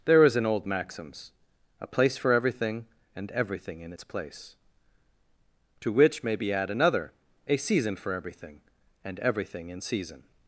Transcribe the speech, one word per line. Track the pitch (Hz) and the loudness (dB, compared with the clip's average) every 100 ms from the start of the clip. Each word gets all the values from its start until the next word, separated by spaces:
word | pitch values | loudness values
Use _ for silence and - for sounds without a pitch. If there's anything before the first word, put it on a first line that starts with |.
There | - 160 | 6 8
is | 147 | 8
an | 113 110 | 6 0
old | 107 | 0
maxims, | 98 95 92 - 76 - - _ _ _ _ _ | -2 -4 -4 -12 -14 -16 -20 _ _ _ _ _
"A | |
place | - - 135 - | -6 2 2 2
for | 131 | 2
everything, | 120 123 - 110 113 113 _ _ | 2 2 -2 -4 -4 -12 _ _
and | - 101 | -12 -8
everything | 117 104 92 - 82 | -4 -4 -4 -8 -12
in | 82 | -12
its | 87 | -14
place," | - 104 76 - - _ _ _ _ _ _ _ _ _ _ _ _ _ | -10 -8 -8 -14 -20 _ _ _ _ _ _ _ _ _ _ _ _ _
To | 120 | 0
which | 110 156 - | 6 6 6
may | 117 107 | -4 -2
be | 101 | 0
add | 98 95 | 0 0
another, | 107 165 113 78 _ _ _ - | 2 2 2 -4 _ _ _ -2
"A | 143 | -2
season | - 202 107 95 | 2 0 0 -4
for | 101 | -6
everything, | 92 87 - 80 73 _ _ _ _ | -6 -8 -14 -18 -18 _ _ _ _
and | 98 92 | -12 -4
everything | 117 107 92 90 85 | -2 -2 -6 -8 -10
in | 90 | -12
season." | - 110 82 69 _ _ | -4 -4 -6 -14 _ _